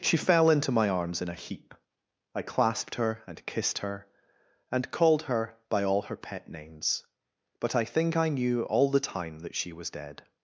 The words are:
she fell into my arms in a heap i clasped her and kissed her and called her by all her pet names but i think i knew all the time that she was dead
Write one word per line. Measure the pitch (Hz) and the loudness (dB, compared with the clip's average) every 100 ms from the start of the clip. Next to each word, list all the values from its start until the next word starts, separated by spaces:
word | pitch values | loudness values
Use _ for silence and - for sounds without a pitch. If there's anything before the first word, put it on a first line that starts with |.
she | - 160 | 0 2
fell | - 170 160 | 4 6 6
into | 151 139 | 6 4
my | 117 107 | 4 4
arms | 92 85 87 | 2 0 -4
in | 87 | -6
a | |
heap | 87 - 95 _ - _ _ _ _ _ | -6 -10 -12 _ -20 _ _ _ _ _
i | 104 | -6
clasped | - - 113 110 - | -4 2 2 2 -6
her | - 113 107 - | -2 -2 -2 -10
and | 85 | -12
kissed | - - 104 - | -6 -4 -4 -4
her | 101 101 - _ _ _ _ _ _ | -6 -8 -12 _ _ _ _ _ _
and | 127 123 | -4 -4
called | - 165 156 | 2 4 4
her | - 117 113 - _ | 2 -2 -2 -10 _
by | 104 | 0
all | 101 98 | 2 0
her | - | -2
pet | 101 - 95 - | -10 -8 -10 -10
names | 82 78 78 - - _ _ _ _ _ _ | -14 -14 -6 -4 -4 _ _ _ _ _ _
but | 117 | -2
i | 127 | 0
think | 110 160 165 165 | 0 0 0 0
i | 160 | 0
knew | 139 123 120 | 0 0 0
all | 107 113 139 | 2 2 4
the | 135 | 2
time | - 95 82 78 | -2 -6 -6 -8
that | 85 | -8
she | - 90 | -8 -8
was | 82 85 | -8 -10
dead | 76 73 73 _ _ | -8 -10 -14 _ _